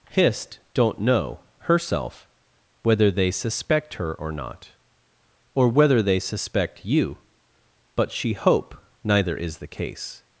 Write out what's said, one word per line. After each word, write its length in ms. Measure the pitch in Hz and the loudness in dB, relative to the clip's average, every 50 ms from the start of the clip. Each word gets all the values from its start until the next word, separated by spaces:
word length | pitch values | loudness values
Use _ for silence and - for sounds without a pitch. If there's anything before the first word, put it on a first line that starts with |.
| _ _ | _ _
"Hist 500 | - 190 185 127 107 - - _ - - _ _ _ | 0 2 2 2 2 -2 -10 _ -18 -20 _ _ _
don't 260 | - 120 110 - - | 2 2 2 0 0
know, 420 | 101 123 127 104 76 60 58 - _ _ _ _ | 0 2 2 2 0 -4 -8 -12 _ _ _ _
herself, 680 | - - 170 170 - - - 73 62 57 - - - _ _ _ _ _ _ _ _ _ _ _ - | 0 0 0 0 2 -2 -4 -4 -4 -6 -10 -14 -20 _ _ _ _ _ _ _ _ _ _ _ 0
whether 280 | 113 113 101 107 104 | 2 4 4 4 4
they 200 | 87 98 95 92 | 4 2 0 0
suspect 640 | 87 - - 113 - - - - 156 151 151 - - | 0 -2 -6 -6 -6 -6 -2 0 -2 -2 -2 -6 -8
her 180 | - 90 80 80 | -6 -6 -6 -4
or 160 | - 78 78 | -6 -6 -6
not, 400 | 78 76 65 57 57 - - - _ _ _ _ _ _ _ _ _ _ _ _ _ _ _ _ _ | -6 -6 -8 -10 -12 -14 -18 -20 _ _ _ _ _ _ _ _ _ _ _ _ _ _ _ _ _
or 160 | 135 127 120 | 2 2 4
whether 320 | 117 143 147 147 135 117 | 4 4 4 6 4 2
they 180 | 101 98 95 92 | 4 2 0 0
suspect 640 | - - 110 101 - - - 104 90 - - - - | 0 -4 -8 -8 -10 -4 -2 -2 -2 -2 -6 -12 -6
you, 340 | 98 131 156 113 71 71 - _ _ _ _ _ _ _ _ _ _ _ _ _ _ _ | -2 0 0 0 -2 -6 -12 _ _ _ _ _ _ _ _ _ _ _ _ _ _ _
but 160 | - - - | -2 -2 -2
she 220 | - - - 117 107 | -2 -6 -4 -4 -4
hope 420 | - - 185 151 80 - - - - _ _ _ _ - | 0 2 2 2 2 -2 -6 -20 -20 _ _ _ _ 0
neither 340 | 107 104 101 92 90 80 | 2 2 2 2 0 -2
is 200 | - 85 82 82 | -4 -4 -6 -8
the 100 | - 82 | -10 -14
case. 560 | - - - 90 64 50 - - - - - _ _ _ _ | -14 -8 -8 -8 -8 -8 -12 -14 -16 -16 -20 _ _ _ _